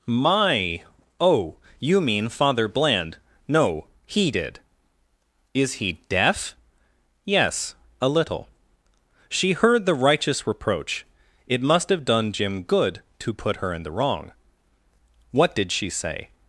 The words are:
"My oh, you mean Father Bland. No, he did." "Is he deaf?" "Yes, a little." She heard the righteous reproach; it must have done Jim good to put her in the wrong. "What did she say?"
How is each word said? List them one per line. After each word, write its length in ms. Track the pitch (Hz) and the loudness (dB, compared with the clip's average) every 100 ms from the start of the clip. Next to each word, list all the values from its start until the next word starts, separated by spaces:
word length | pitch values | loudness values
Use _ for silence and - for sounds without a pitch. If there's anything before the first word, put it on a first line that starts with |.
"My 760 | - 120 147 202 196 123 90 82 - _ _ _ | 0 0 2 2 2 0 -2 -6 -12 _ _ _
oh, 380 | 180 139 82 - _ _ | 2 4 0 -10 _ _
you 220 | 131 196 | 0 2
mean 280 | 147 104 113 | 2 0 -2
Father 380 | - 139 120 110 | 0 0 2 0
Bland. 500 | 127 151 101 82 - _ _ - | 0 2 0 -2 -12 _ _ -2
No, 400 | 156 117 78 - _ | 0 2 -2 -12 _
he 260 | _ 214 180 | _ -2 0
did." 300 | 95 67 - _ _ _ _ _ _ _ _ _ | 0 -6 -12 _ _ _ _ _ _ _ _ _
"Is 200 | 131 135 | -2 -2
he 300 | - 98 - _ | -2 -6 -6 _
deaf?" 480 | 92 120 208 - - _ _ _ _ _ _ - | 2 2 0 -8 -14 _ _ _ _ _ _ -2
"Yes, 500 | 196 101 - - - _ _ | 0 2 -2 -10 -14 _ _
a 80 | 131 | 0
little." 420 | 156 156 82 - _ _ _ _ _ _ _ _ | 0 -2 -6 -10 _ _ _ _ _ _ _ _
She 240 | - 185 | -2 0
heard 340 | 175 226 240 190 | 2 4 4 2
the 80 | |
righteous 540 | 147 131 156 - 131 - | 4 4 4 0 -2 -4
reproach; 580 | 104 - 87 - - - _ _ _ - | -2 -2 -2 -4 -10 -10 _ _ _ -4
it 160 | 123 | -2
must 280 | 135 170 - | 2 2 2
have 160 | 185 127 | -2 2
done 260 | 113 110 | 0 0
Jim 320 | 101 101 95 | -2 -2 -4
good 380 | 90 196 113 85 _ _ | 0 0 0 -4 _ _
to 140 | - | -8
put 240 | 107 107 98 | -4 -4 -4
her 160 | 92 | -6
in 100 | 85 | -6
the 80 | 82 | -8
wrong. 400 | 87 135 90 - _ _ _ _ _ _ _ _ _ _ | -4 -2 -4 -8 _ _ _ _ _ _ _ _ _ _
"What 220 | 123 175 | 2 2
did 180 | - 92 | 2 -4
she 180 | - 92 | -4 -6
say?" 400 | - 85 76 - _ | -6 -6 -8 -12 _